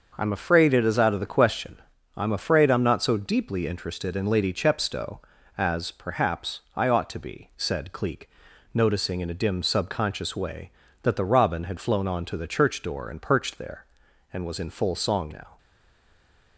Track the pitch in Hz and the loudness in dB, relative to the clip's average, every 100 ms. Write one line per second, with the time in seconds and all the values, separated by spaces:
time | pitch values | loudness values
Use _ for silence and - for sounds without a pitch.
0 | _ - 104 101 - 170 156 127 113 110 | _ -4 -2 -2 6 6 8 6 4 4
1 | 110 101 101 - 117 - - - _ _ | 4 2 0 4 4 2 -12 -16 _ _
2 | _ - 104 101 - 156 147 123 120 113 | _ -6 -2 -2 2 4 6 4 4 2
3 | - 110 101 247 - 98 78 87 85 - | 2 0 0 -2 -2 -4 -2 -4 -8 -6
4 | 95 92 98 110 95 90 156 - - 64 | -4 -2 2 2 2 2 0 0 -4 -4
5 | 55 - _ _ _ - 90 85 87 - | -8 -10 _ _ _ -2 0 0 -6 -10
6 | - 87 113 85 - - _ - 123 120 | -10 -2 -2 -2 -8 -12 _ -2 2 2
7 | - 85 71 50 - - - 85 76 - | 0 -10 -10 -14 -18 -8 -4 -4 -6 -6
8 | 95 73 - _ - - _ 117 110 101 | -6 -6 -16 _ -20 -20 _ 2 2 2
9 | - 90 87 87 110 90 - 107 87 - | -2 -4 -4 -2 -2 0 0 -2 -2 -2
10 | 104 - 87 - 87 80 90 _ _ _ | -4 -2 -8 -6 -6 -8 -14 _ _ _
11 | 127 101 95 127 107 82 85 90 - 104 | -2 0 2 4 4 0 -4 -6 0 0
12 | 95 90 82 87 82 - 143 - 87 69 | 0 -2 -4 -6 -6 0 0 0 -8 -8
13 | 58 - - 135 - - - - _ _ | -10 -12 0 0 0 -10 -12 -12 _ _
14 | _ _ _ 98 85 80 82 - 104 82 | _ _ _ -6 -6 -6 -8 -2 -2 -2
15 | - 101 78 76 - - _ _ _ _ | -2 -2 -2 -12 -18 -20 _ _ _ _
16 | _ _ _ _ _ | _ _ _ _ _